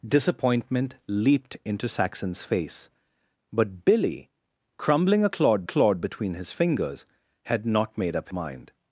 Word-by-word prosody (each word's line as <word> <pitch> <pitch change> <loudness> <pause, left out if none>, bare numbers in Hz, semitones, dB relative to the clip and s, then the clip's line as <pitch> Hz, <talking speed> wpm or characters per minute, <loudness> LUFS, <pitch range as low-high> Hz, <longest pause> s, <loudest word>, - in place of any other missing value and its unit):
Disappointment 130 -3 +1
leaped 130 +6 +2
into 105 +2 -3
Saxon's 95 -4 -2
face, - - -2 0.6
but 100 -5 -1
Billy, - - +3 0.5
crumbling 180 +8 +4
a 205 - +4
clod 105 - +2
clod 90 +1 +2
between 100 -5 -4
his 90 +1 -7
fingers, 165 - -1 0.4
had 105 - -1
not 110 -1 0
made 85 -2 -2
up - - -7
mind. 80 -8 -8
110 Hz, 130 wpm, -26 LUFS, 95-135 Hz, 0.6 s, crumbling